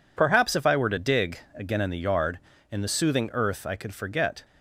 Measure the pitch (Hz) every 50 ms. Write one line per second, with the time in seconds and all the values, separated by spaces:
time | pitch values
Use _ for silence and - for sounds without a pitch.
0 | _ _ _ - 156 143 190 240 247 - - 170 - 151 147 143 123 107 101 90
1 | 95 135 135 123 98 87 87 - - - - - 104 92 110 104 101 92 90 85
2 | 85 98 98 87 78 82 87 87 _ - - - _ _ 113 101 101 98 - -
3 | 170 156 135 131 113 - - 123 113 101 95 - - 78 98 - - 110 98 -
4 | 104 98 101 160 151 80 - - - _ _ _